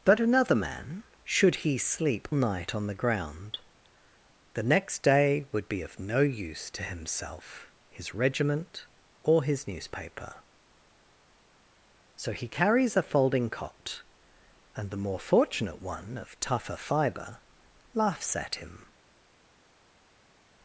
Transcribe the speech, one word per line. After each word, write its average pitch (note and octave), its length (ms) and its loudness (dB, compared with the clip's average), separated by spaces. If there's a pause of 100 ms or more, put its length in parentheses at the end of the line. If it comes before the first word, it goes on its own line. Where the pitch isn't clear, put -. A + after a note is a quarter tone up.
But G#3+ 160 8
another A#3 360 4
man, B2+ 480 -4 (200)
should - 340 4
he C#3+ 200 0
sleep B2+ 540 -2
night A2 420 0
on G#2 120 -2
the G2+ 80 -4
ground, G2 640 -4 (960)
the A2 80 -4
next - 400 0
day C#3+ 500 4
would G#2 160 -4
be F#2+ 140 -4
of - 180 -12
no A2 200 0
use G#2+ 500 -2
to - 120 -10
himself, - 880 -10 (200)
his - 240 -12
regiment, C#3+ 720 0 (360)
or D#3 220 4
his C#3 240 -2
newspaper. - 680 -10 (1800)
So - 160 -6
he A#2 160 -8
carries A3 480 2
a F#3+ 60 4
folding C3 480 4
cot - 520 -10 (720)
and G#2 160 -6
the G2+ 60 -6
more G2 240 -2
fortunate - 640 2
one F2+ 340 -8
of - 240 -14
tougher - 360 -2
fibre C#3 640 -2 (520)
laughs G#3+ 440 -2
at - 200 -6
him. - 320 -16 (1800)